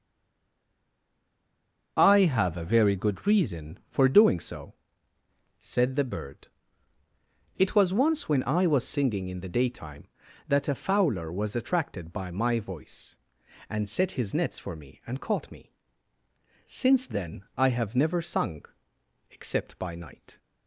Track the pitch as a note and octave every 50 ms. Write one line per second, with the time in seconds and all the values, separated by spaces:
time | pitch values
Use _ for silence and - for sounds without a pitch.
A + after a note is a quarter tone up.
0 | _ _ _ _ _ _ _ _ _ _ _ _ _ _ _ _ _ _ _ _
1 | _ _ _ _ _ _ _ _ _ _ _ _ _ _ _ _ _ _ _ D#3
2 | E3 G3 G3+ G3+ G3 D#3+ B2+ A2 G2 F2+ E2+ F2 E2 F2 A2+ A2+ G#2+ G2+ G2+ F#2
3 | G#2 G#2+ G2 - - G3+ G#3+ G#3+ D#3+ G2+ F2 D#2+ D2+ D2+ - - _ _ - -
4 | C3+ C3 C3+ G3+ A3+ F#3 - E2+ - - F2 D2+ D2 G2+ - _ _ _ _ _
5 | _ _ _ _ _ _ _ _ _ _ _ _ - - - B2 B2 C3+ C3 C#3+
6 | C#3 B2+ G#2+ E2+ D2 C#2 - _ - _ _ _ _ _ _ _ _ _ _ _
7 | _ _ _ _ _ _ _ _ _ _ _ - F#3+ F#3 - G#3 G3 F3 F#3 G#3
8 | C#4 D#4+ D#4+ D4+ - - D3+ C3 - - C#3+ F3 F#3+ E3+ D3+ B2+ - - - C#3+
9 | C#3+ B2 G#2 G2 F#2+ F#2 F#2 F2+ F2 F2+ F2 A#2+ C3 A#2+ - - - D2+ C#2+ -
10 | - _ _ _ _ - - - _ - C#3 C#3+ - - C3+ - - - F#3+ G#3
11 | G3 D3 G#2+ F2 E2 D#2+ E2+ G2 G#2+ G#2 - A#2+ - - - E3+ D3+ - - G2
12 | E2 E2+ - G2+ F#2+ F2+ F2 F#2+ A2+ A#2+ A#2+ A#2 G2 - F2+ D2+ - - - -
13 | - - - _ _ _ _ _ _ _ - - - _ G#2+ G#2+ G#2 G2 - -
14 | F#3+ F#3 - C3+ A#2 G2 C3+ D#3+ E3+ - - - - G2+ E2+ D#2+ D2 C2+ - _
15 | _ - C#3 C3+ - - G#3+ D#3+ - - - - - _ _ _ _ _ _ _
16 | _ _ _ _ _ _ _ _ _ _ _ _ _ _ - - - B3+ C4+ B3
17 | - - A2+ G2+ F2+ E2 - F#2 - _ _ - C3 C3+ A#2+ A#2+ A#2 G#2 A#2 B2
18 | D3+ D#3+ F3 F3 D#3+ - - G3 D#3 F#2+ D#2+ D2+ - - _ _ _ _ _ _
19 | _ _ _ _ _ _ - _ - - - A2 - - - _ F#2 F2 E2+ E2+
20 | E2+ - - _ _ - - _ _ _ _ _ _